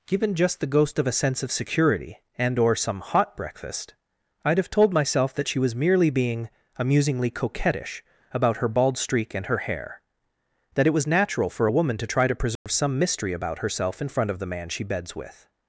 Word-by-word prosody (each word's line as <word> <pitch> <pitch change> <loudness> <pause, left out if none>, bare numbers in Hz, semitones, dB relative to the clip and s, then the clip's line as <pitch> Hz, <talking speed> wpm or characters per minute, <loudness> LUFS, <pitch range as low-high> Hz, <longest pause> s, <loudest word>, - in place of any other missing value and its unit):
Given 200 +2 0
just 180 0 +1
the 145 -3 -3
ghost 150 0 +3
of 150 - +2
a 130 - +1
sense 130 +2 +1
of 130 - -5
security 160 -2 +1 0.2
and 125 0 0
or 115 -1 +4
some 105 -4 -2
hot - - +1
breakfast, - - -8 0.5
I'd 155 +4 +2
have 190 - +1
told 210 -2 +5
myself 135 -4 +2
that 145 - -2
she - - 0
was 130 -3 0
merely 170 +5 +4
being 120 -4 -1 0.3
amusingly 135 -1 +2
coquettish - - -3 0.3
about 125 -3 +1
her 120 - 0
bald 125 +3 +2
streak 115 -5 -1
and 95 0 -4
her - - 0
hair, - - -6 0.7
that 135 - +4
it 160 - +4
was 155 -2 +1
natural 180 +6 +2
for 115 - 0
a 110 - +3
woman 140 -5 +1
to 115 +1 -5
try 130 +2 +3
to 130 - -1
preserve 115 -4 -5
some 135 +4 +1
mystery 105 - 0
about 85 - -5
herself 90 +6 -3
in 145 - -2
front 130 -6 -1
of 90 - -7
the 95 - -5
man 90 -2 -7
she 115 - -4
beds 90 -4 -6
with. - - -13
130 Hz, 210 wpm, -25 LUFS, 115-150 Hz, 0.7 s, told